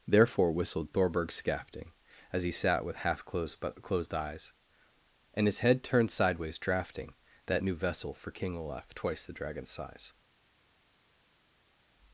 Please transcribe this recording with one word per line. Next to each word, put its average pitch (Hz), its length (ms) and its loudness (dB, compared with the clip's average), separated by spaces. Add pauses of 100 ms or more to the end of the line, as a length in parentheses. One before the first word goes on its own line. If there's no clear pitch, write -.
Therefore 98 440 6
whistled 80 420 -2
Thorberg 87 360 2
Skafting, - 600 -2 (420)
As 90 100 0
he 87 80 0
sat 82 320 2
with - 140 -6
half 82 260 -2
closed 85 360 -4
but - 220 -6
closed 90 320 -2
eyes, 76 380 -6 (840)
And 107 140 4
his 101 120 2
head 127 240 4
turned 117 280 4
sideways, 85 460 0
drafting - 560 -2 (320)
That 90 180 2
new 92 140 0
vessel 80 380 -4
for - 180 -12
King 90 260 -6
Olaf 73 380 -8
Twice - 320 -4
the - 100 -10
Dragon's 71 380 -8
size. - 420 -10 (2000)